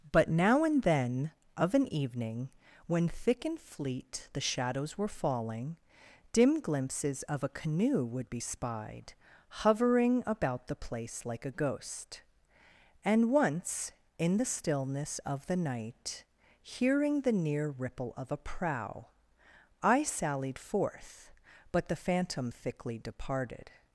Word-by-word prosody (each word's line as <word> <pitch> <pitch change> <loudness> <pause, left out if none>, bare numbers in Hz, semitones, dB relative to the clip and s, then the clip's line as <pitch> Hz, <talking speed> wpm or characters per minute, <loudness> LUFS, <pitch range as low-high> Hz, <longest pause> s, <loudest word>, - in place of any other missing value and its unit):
But 160 +1 +6
now 200 - +6
and 300 -5 +4
then 140 -3 +2 0.3
of 165 +2 +2
an 275 -2 +5
evening, 125 -3 -3 0.4
when 170 0 +3
thick 240 - 0
and 320 0 -3
fleet 130 - -7
the 140 - -4
shadows 135 +3 -1
were 205 +1 0
falling, 125 - -3 0.6
dim 260 +7 +7
glimpses 140 - -2
of 145 -2 -4
a 140 - 0
canoe 165 - +1
would 125 +1 -6
be 120 -1 -6
spied; 110 - -6 0.4
hovering 245 +2 +5
about 170 - -1
the 145 - -4
place 115 -1 -8
like 120 +3 -6
a 135 - -4
ghost. 140 -1 -4 0.8
And 225 +4 +5
once, 225 - +2 0.3
in 170 +5 +3
the 255 - +2
stillness 140 - -1
of 140 0 -6
the 180 - 0
night, 125 -9 -4 0.4
hearing 285 +3 +2
the 250 -2 +3
near 150 -6 +1
ripple 130 -3 -6
of 130 0 -9
a 145 - -1
prow, - - -5 0.7
I 240 +9 +6
sallied 140 - -2
forth, - - -4 0.4
but 175 -1 +1
the 175 - -1
phantom 180 -7 -1
thickly 120 -1 -7
departed. 130 +2 -6
150 Hz, 135 wpm, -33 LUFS, 130-210 Hz, 0.8 s, dim